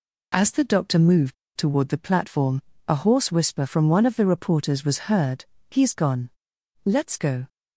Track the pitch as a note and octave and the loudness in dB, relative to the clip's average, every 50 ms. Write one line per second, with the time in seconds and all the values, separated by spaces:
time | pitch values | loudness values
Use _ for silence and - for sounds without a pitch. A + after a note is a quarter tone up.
0 | _ _ _ _ _ _ - F#3 G#3 - - - D4 - G#3+ F#3 F3+ - - E3+ | _ _ _ _ _ _ 0 0 0 0 0 -2 0 2 2 0 0 2 2 4
1 | E3 E3+ F#3 E3+ C#3 C3+ _ _ _ _ _ - - D3 C#3+ C#3 C#3 C#3 D3+ D3 | 6 6 4 4 2 0 _ _ _ _ _ -4 -4 0 0 0 0 0 -4 -8
2 | - - F#3+ F3 - - - D3 C#3 C3 C3 C3+ _ - - - _ - D#3+ C#3 | -2 -2 -2 -2 -2 -4 -4 -2 -2 -2 -2 -4 _ -12 -20 -12 _ -4 -4 0
3 | D3 G#3 A#3+ C4+ - - E3+ E3+ D#3+ - - - C#3 - - E3 D#3 D#3 D#3+ F#3+ | 2 2 2 2 0 0 -2 -2 -2 -2 -4 -4 -6 -2 0 0 2 2 4 2
4 | A3+ B3+ A3+ - G#3 F#3+ F3 E3+ - - E3+ D3+ - - C#3+ C#3 C#3+ C#3+ C#3 - | 2 0 0 0 0 0 0 -2 0 -2 -2 0 0 -2 -4 -2 -2 -2 -4 -2
5 | - - G#3+ G3 D3 C3 C3 - - _ _ - _ _ - C4+ C4+ B3 - - | -2 -2 0 0 0 -2 -4 -6 -12 _ _ -20 _ _ 0 2 2 2 2 0
6 | E3+ C#3 C3 B2 B2 B2 _ _ _ _ _ _ _ _ _ _ _ G3+ G3+ C#4 | 0 0 0 -2 -6 -8 _ _ _ _ _ _ _ _ _ _ _ -2 0 0
7 | D#4+ - - - - D3 C3 B2+ C3 - _ _ _ _ _ | -2 -4 -6 -4 -2 -2 -2 -4 -6 -10 _ _ _ _ _